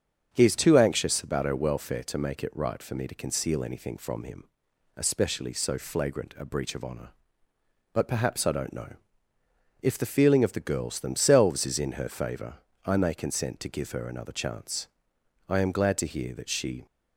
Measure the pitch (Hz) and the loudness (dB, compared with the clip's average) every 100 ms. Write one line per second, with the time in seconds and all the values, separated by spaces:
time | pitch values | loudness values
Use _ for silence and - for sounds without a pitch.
0 | _ _ _ - 120 - 165 147 110 - | _ _ _ 6 6 6 8 8 8 4
1 | 131 - - 73 71 67 76 71 - 62 | 0 -2 -2 -2 0 0 0 -2 -2 -6
2 | 64 76 71 69 - - 67 52 - 67 | -4 -4 -4 -4 -8 -4 -4 -4 -8 -6
3 | 65 - 67 - 82 78 62 62 62 57 | -6 -8 -6 -2 0 0 -2 -6 -8 -8
4 | - 57 62 50 - _ _ _ _ - | -6 -6 -8 -14 -20 _ _ _ _ -4
5 | - - 90 - 62 65 - 67 - 82 | -4 2 0 0 -6 -4 -2 -2 -2 -2
6 | 71 69 - - 69 71 65 62 62 58 | -2 -4 -10 -12 -6 -4 -4 -6 -8 -10
7 | 60 _ _ _ _ _ _ _ _ 110 | -14 _ _ _ _ _ _ _ _ 0
8 | - 117 117 - 85 71 65 60 52 - | 0 0 0 0 0 0 -4 -8 -12 -16
9 | _ _ _ _ _ _ _ _ 131 - | _ _ _ _ _ _ _ _ -2 0
10 | 123 - 143 139 110 87 - 69 60 - | -2 6 6 6 4 0 -4 -4 -4 -6
11 | 65 65 - 139 98 69 69 65 69 67 | -6 0 6 8 8 2 -2 -2 -2 -4
12 | 62 - 62 60 58 - _ _ - 98 | -8 -4 -6 -4 -10 -14 _ _ 0 2
13 | 87 78 76 - 65 - - - 67 64 | 2 0 -4 -4 -4 -6 -8 -6 -6 -6
14 | 60 62 58 - 65 55 - - - _ | -6 -8 -8 -6 -6 -6 -8 -8 -8 _
15 | _ _ _ _ - 95 95 92 98 95 | _ _ _ _ -2 0 2 2 2 2
16 | 80 76 62 62 64 - 69 64 62 _ | -2 -4 -6 -8 -6 -4 -4 -8 -14 _
17 | _ | _